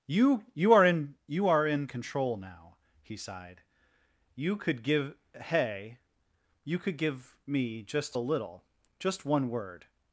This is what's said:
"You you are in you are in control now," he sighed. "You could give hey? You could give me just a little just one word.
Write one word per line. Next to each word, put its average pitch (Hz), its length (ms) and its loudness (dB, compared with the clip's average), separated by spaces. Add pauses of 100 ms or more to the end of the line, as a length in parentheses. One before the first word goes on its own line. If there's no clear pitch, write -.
"You 233 460 2
you 196 200 4
are 196 120 10
in 156 300 2 (120)
you 185 220 0
are 151 180 4
in 143 200 0
control 123 500 -4
now," 90 400 -16 (260)
he 107 140 -12
sighed. 92 440 -14 (720)
"You 175 220 -2
could 139 260 -2
give 143 320 0 (200)
hey? 117 640 -2 (680)
You 165 140 -4
could 180 180 -4
give 139 400 -4 (100)
me 120 360 -4
just 143 340 -4
a 131 40 -2
little 120 460 -4 (360)
just 185 260 -4
one 139 240 2
word. 95 360 -8 (280)